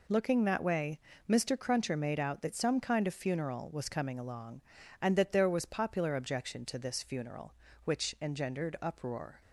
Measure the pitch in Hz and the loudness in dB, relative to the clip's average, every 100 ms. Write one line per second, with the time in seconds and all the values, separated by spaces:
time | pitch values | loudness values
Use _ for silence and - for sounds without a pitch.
0 | - 214 220 254 208 190 180 165 147 156 | 2 0 4 4 4 2 2 2 0 -6
1 | - - - 226 - 262 - 247 - 156 | -14 -14 4 4 4 0 2 2 2 0
2 | 147 151 143 143 160 - 233 262 - 226 | 2 2 0 -2 -4 0 2 2 2 2
3 | 190 - 190 175 143 120 135 151 - 160 | 2 0 0 0 0 -4 -4 -6 -4 -2
4 | 135 123 123 120 113 127 _ - - - | -4 -4 -6 -8 -10 -14 _ -20 -20 -2
5 | 190 190 190 196 190 175 - - 220 190 | 2 4 4 4 4 4 -2 -2 -2 0
6 | 165 139 127 131 - 123 120 127 123 - | 0 -2 -2 -4 -4 -10 -8 -6 -4 -6
7 | - 131 117 104 - - - - - 151 | -6 -8 -6 -10 -12 -16 -20 -8 -4 -2
8 | - - 151 147 131 131 165 156 165 - | -2 -4 -6 -4 -4 -2 -6 -4 -6 -4
9 | 127 117 78 - _ | -6 -6 -8 -14 _